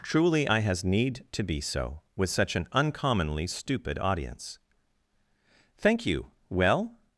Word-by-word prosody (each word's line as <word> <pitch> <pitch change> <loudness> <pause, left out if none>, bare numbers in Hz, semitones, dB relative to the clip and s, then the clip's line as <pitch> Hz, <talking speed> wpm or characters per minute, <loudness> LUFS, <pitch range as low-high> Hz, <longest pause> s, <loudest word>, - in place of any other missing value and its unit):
"Truly 155 -2 +3
I 110 0 +5
has 95 -3 -1
need 115 +7 +1
to 115 - -2
be 80 -7 -3
so, 70 0 -4
with 95 -2 0
such 95 0 +1
an 85 - -2
uncommonly 120 - +1
stupid 95 - -4
audience." - - -4 1.2
"Thank 225 +2 +3
you. - - -2 0.2
Well?" 195 - +2
100 Hz, 135 wpm, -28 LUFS, 90-145 Hz, 1.2 s, I